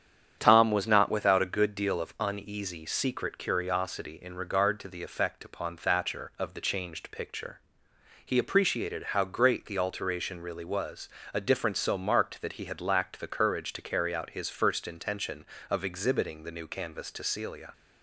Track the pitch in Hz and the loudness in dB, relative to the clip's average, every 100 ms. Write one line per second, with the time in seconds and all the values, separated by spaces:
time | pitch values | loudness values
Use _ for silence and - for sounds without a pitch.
0 | _ _ _ _ - 113 113 104 101 107 | _ _ _ _ 10 10 10 4 6 6
1 | - 107 101 95 92 98 104 104 101 90 | 6 4 4 4 4 2 2 2 0 0
2 | 82 - 101 101 - 104 95 85 80 - | -4 -2 -4 -2 -6 -6 -6 -8 -6 -2
3 | 131 127 90 - - 92 90 90 92 - | -2 -2 -6 -6 -2 -2 0 0 -2 -6
4 | 78 80 90 90 90 95 101 107 95 92 | -10 -10 -10 -8 -2 2 2 2 -8 -8
5 | 85 - 95 - - - 85 85 92 90 | -8 -2 -2 -2 -18 -6 -6 -4 0 2
6 | - 71 67 - 90 - - 95 90 82 | 0 -8 -12 -6 -6 -4 -4 -4 -6 -10
7 | - - 85 - - - _ _ _ _ | -12 -8 -8 -6 -10 -12 _ _ _ _
8 | _ - - 123 120 101 95 120 90 82 | _ -20 0 2 4 4 4 0 -4 -4
9 | 82 101 95 92 127 117 - 95 92 - | -2 0 0 4 4 4 -2 0 0 0
10 | 92 90 - 90 85 85 85 98 80 85 | -2 -2 -4 -6 -6 -6 -2 -2 -2 -8
11 | - - - 107 101 131 113 98 - 98 | -16 -16 -6 -4 2 2 2 0 0 0
12 | 95 113 - - 87 - 90 92 90 95 | 2 2 2 -4 -8 -6 -8 -4 0 0
13 | 92 - 85 - 107 87 80 - - 95 | 0 -8 -8 0 0 0 -4 -10 -4 -2
14 | 85 85 - 95 87 - 107 - - 82 | 0 -2 -4 -8 -8 0 0 0 -8 -8
15 | - 101 - 76 - - - 98 90 87 | -6 -4 -6 -8 -14 -18 -4 -4 -4 -2
16 | 107 131 87 78 80 85 80 - 85 80 | 0 0 -2 -6 -10 -8 -8 -8 -8 -8
17 | - - - 104 107 78 78 - _ _ | -10 -8 -6 -6 -6 -10 -14 -20 _ _